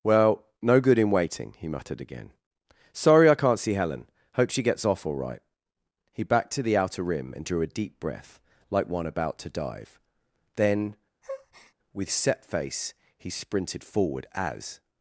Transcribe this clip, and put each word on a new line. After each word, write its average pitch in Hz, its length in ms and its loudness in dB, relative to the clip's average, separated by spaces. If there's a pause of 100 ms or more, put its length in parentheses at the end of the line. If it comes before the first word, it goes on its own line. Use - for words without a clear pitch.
"Well, 110 440 4 (140)
no 123 200 6
good 127 160 6
in 107 140 4
waiting," 85 480 -2
he - 80 -10
muttered 71 340 -8
again. 58 320 -14 (580)
"Sorry 160 380 6
I 147 60 8
can't 123 240 2
see 107 160 -2
Helen. 78 340 -4 (240)
Hope 123 160 2
she 131 140 -2
gets 113 220 0
off 98 200 0
all 76 100 -2
right." 64 260 -8 (720)
He 110 120 -8
backed 117 300 0
to 143 100 -4
the 110 140 2
outer 95 260 -2
rim 69 320 -4
and 73 100 -10
drew 87 160 -2
a 80 140 -4
deep - 240 -8
breath, - 420 -10 (300)
like 98 160 0
one 85 180 -4
about 80 340 -4
to - 100 -14
dive. 55 500 -10 (560)
Then, 104 400 0 (1000)
with 98 160 -6
set - 360 -4
face, - 480 -8 (240)
he 92 120 -12
sprinted - 540 -6
forward. 78 500 -4
As 67 480 -8 (180)